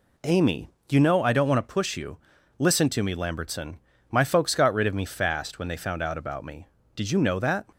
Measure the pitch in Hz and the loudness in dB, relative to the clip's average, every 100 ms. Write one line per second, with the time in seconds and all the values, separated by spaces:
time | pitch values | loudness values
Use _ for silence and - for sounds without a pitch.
0 | _ _ 143 185 151 - - _ _ 139 | _ _ 2 4 4 2 -10 _ _ 4
1 | 147 180 120 120 143 127 - 196 190 - | 6 4 2 2 2 0 0 -4 -4 -6
2 | 69 - _ _ _ _ 156 - 151 - | -10 -12 _ _ _ _ 0 2 2 0
3 | 98 87 87 82 82 - 76 90 _ _ | -2 -2 -4 -4 -8 -8 -10 -14 _ _
4 | _ 120 135 175 160 - 131 104 107 98 | _ 0 4 2 2 2 2 2 0 -2
5 | 92 - 90 78 - - 87 82 98 85 | -6 -2 -2 -2 -6 -8 -8 -6 -6 -4
6 | 80 80 73 69 76 73 - _ _ - | -4 -6 -8 -10 -12 -16 -20 _ _ -8
7 | 101 185 120 92 123 196 - | -2 0 2 0 -2 -4 -6